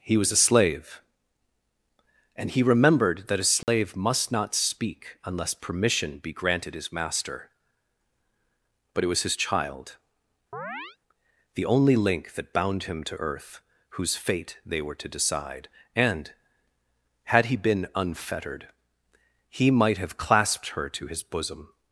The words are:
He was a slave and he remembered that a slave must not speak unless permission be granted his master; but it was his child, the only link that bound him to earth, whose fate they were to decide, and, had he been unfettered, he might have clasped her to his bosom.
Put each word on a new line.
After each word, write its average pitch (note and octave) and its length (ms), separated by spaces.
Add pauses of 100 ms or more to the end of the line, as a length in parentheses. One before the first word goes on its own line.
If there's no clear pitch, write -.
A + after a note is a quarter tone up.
He A2 140
was G2 140
a E2+ 100
slave F#2 600 (1300)
and - 160
he C3 120
remembered A#2 640
that G2 140
a F#2 120
slave A2+ 420
must G#2+ 360
not G#2+ 240
speak - 720
unless F2 280
permission F2 640
be D#2 160
granted F2 400
his D#2 180
master; D#2 600 (1400)
but F2+ 80
it F2+ 40
was F2 140
his - 140
child, C#2+ 640 (1600)
the F#2 120
only C3+ 300
link F#2+ 380
that - 200
bound F#2+ 300
him E2 200
to - 140
earth, D2 420 (300)
whose - 260
fate - 500
they D#2+ 160
were D2 140
to - 120
decide, C#2+ 600 (260)
and, G#2 400 (920)
had A#2 200
he B2 100
been G2 380
unfettered, E2 760 (800)
he C3 200
might A2 280
have F#2 200
clasped - 520
her C#2+ 200
to - 160
his D#2+ 160
bosom. D#2+ 480 (220)